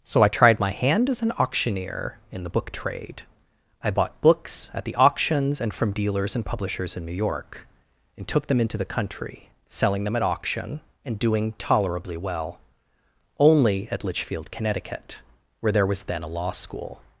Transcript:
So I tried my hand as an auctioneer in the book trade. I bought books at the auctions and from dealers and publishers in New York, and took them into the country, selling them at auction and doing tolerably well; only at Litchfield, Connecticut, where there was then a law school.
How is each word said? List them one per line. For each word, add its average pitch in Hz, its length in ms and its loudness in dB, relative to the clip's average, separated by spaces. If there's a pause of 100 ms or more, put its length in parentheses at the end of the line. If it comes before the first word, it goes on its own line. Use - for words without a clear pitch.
So - 200 4
I 104 60 6
tried 113 300 6
my 98 120 0
hand 180 380 2
as 254 120 -2
an 226 160 0
auctioneer 92 800 -2 (140)
in 92 120 -6
the 87 60 -6
book - 220 -2
trade. - 500 -8 (640)
I 107 80 0
bought 98 300 -2
books - 520 4
at - 120 -6
the - 100 -6
auctions 139 680 2
and 113 120 -2
from 107 180 0
dealers 101 440 0
and 113 100 -2
publishers - 520 -4
in 85 80 -6
New 85 80 -6
York, 90 540 -4 (500)
and 101 100 -8
took - 200 0
them 127 120 4
into 113 180 0
the 101 80 -2
country, - 680 -8 (160)
selling 101 360 0
them 104 120 -2
at 117 80 0
auction 95 580 -4 (220)
and 117 140 -6
doing 110 420 0
tolerably 90 580 0
well; 85 420 -6 (760)
only 123 540 6
at 104 120 -4
Litchfield, - 460 -4
Connecticut, - 720 -6 (380)
where 110 120 0
there 101 140 4
was 95 180 0
then 85 200 -4
a 80 40 -8
law 85 220 -4
school. - 520 -4 (180)